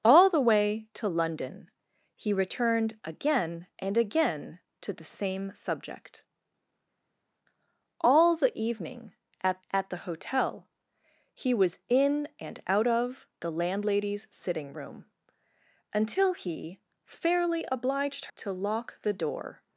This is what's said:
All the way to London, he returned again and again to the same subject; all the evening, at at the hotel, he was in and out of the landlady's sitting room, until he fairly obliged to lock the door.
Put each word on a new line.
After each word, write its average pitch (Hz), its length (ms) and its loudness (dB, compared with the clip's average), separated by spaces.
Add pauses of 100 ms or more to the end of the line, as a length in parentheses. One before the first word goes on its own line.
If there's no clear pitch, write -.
All 339 280 8
the 320 100 2
way 214 540 2
to - 120 -4
London, 165 600 -2 (460)
he - 180 -2
returned 220 680 0
again 170 640 -2 (100)
and 196 200 -2
again 180 600 0 (240)
to - 120 -6
the 156 100 -12
same 190 500 -6
subject; - 720 -8 (1800)
all 320 340 6
the 330 180 2
evening, 220 580 -4 (280)
at 185 300 0
at 190 220 -2
the - 180 -8
hotel, 170 600 -4 (640)
he 247 200 -2
was 190 260 2 (100)
in 285 400 2 (100)
and 156 260 -10
out 214 220 2
of 240 380 -2 (140)
the 170 120 -4
landlady's 202 760 -2
sitting 151 420 -6
room, 139 320 -10 (880)
until 285 400 2
he 165 460 -6 (260)
fairly 339 680 -2
obliged 277 680 -4
to 196 160 -8
lock 208 500 -4
the 208 100 0
door. - 500 -6 (140)